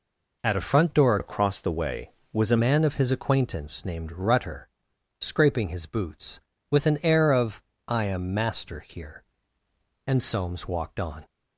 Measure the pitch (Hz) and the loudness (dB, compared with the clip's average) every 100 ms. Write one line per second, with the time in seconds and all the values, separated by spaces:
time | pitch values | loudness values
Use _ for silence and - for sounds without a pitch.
0 | _ _ _ _ 113 98 - 143 165 - | _ _ _ _ -2 -2 2 2 4 4
1 | 131 104 - - 101 - 92 80 76 60 | 4 4 -2 0 0 2 -2 -2 -4 -4
2 | - _ _ 110 107 117 120 147 156 - | -10 _ _ -2 2 4 4 2 2 0
3 | 127 131 - 135 127 82 76 - 92 82 | -2 0 0 0 0 -4 -8 -8 -6 -6
4 | 80 85 95 120 - 78 - _ _ _ | -8 -4 2 2 0 -12 -14 _ _ _
5 | _ _ - - 147 127 95 87 - 113 | _ _ -6 2 4 4 -4 -6 -6 -4
6 | 87 - - - _ _ _ 143 151 151 | -4 -8 -14 -14 _ _ _ 2 2 0
7 | 165 160 156 127 117 - _ _ - 117 | 2 4 4 4 0 -6 _ _ -4 -2
8 | 104 92 90 98 117 - - 80 - 87 | 0 -2 -2 0 0 -2 -8 -12 -12 -14
9 | 76 - _ _ _ _ _ _ _ _ | -14 -16 _ _ _ _ _ _ _ _
10 | - 131 - 104 90 87 - 87 82 - | 0 0 2 -2 -4 -6 -4 -6 -4 -6
11 | 85 76 - _ _ | -6 -8 -16 _ _